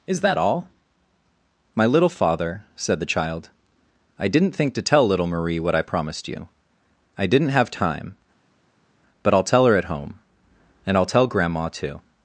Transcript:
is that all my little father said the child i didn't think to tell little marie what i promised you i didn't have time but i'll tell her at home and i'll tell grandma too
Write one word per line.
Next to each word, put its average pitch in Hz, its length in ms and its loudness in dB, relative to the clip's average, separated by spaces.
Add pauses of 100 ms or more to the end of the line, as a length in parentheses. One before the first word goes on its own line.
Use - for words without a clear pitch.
is 90 140 -4
that 82 160 0
all 107 340 -2 (1040)
my 110 100 2
little 160 240 4
father 85 560 -2 (100)
said - 240 -2
the 80 120 -6
child 82 400 -4 (680)
i 101 120 -2
didn't 165 240 2
think 143 200 -2
to 113 80 -4
tell 139 260 4
little 90 200 2
marie 85 320 -2
what 82 160 0
i 80 80 0
promised 78 440 -6
you - 220 -12 (720)
i 98 80 -2
didn't 135 220 2
have 135 200 2
time - 460 -4 (1040)
but 101 120 2
i'll 95 100 4
tell 127 220 4
her 117 100 6
at 85 160 -2
home 73 300 -10 (680)
and 95 100 0
i'll 92 80 4
tell 123 220 2
grandma 82 400 -2
too 73 320 -8 (260)